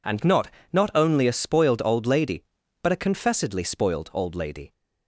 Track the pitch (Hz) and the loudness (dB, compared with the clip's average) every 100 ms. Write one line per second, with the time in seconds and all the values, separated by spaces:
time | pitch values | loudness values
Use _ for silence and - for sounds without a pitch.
0 | - 104 170 170 - - _ 180 208 156 | -4 0 2 2 -2 -14 _ 0 2 2
1 | 160 151 123 120 - 156 151 117 - 117 | 2 4 2 0 0 2 2 2 0 0
2 | 113 143 147 78 _ _ _ _ 175 180 | 2 0 0 -6 _ _ _ _ -2 -2
3 | 196 196 240 233 113 95 87 - 104 80 | -2 -2 -2 -2 -4 -4 -6 -2 -2 -2
4 | 80 - 90 85 76 73 69 _ _ _ | -6 -6 -4 -4 -8 -10 -16 _ _ _